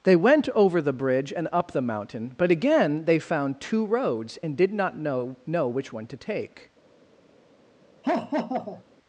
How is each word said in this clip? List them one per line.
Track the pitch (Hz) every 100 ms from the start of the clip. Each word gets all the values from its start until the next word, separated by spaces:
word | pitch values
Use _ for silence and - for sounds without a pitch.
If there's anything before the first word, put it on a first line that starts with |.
They | 190
went | 175 202 302 254
over | 226 196 170
the | 143
bridge | 131 135 131 139
and | - 156
up | 175 -
the | 147
mountain, | 123 107 104 117 120
but | 127 175
again | 165 262 311 170 151
they | 160 165
found | - 160 139 139
two | - 220
roads | 220 233 233 113 113 -
and | 160 139
did | 190
not | 208 185 123
know | 151 127 123 131 -
know | 170 127
which | 123 135
one | 113 110
to | 131
take. | - 190 104 - - _ _ _ _ _ _ _ _ _ _ _ _ _ - 349 - 294 226 254 208 170 _ _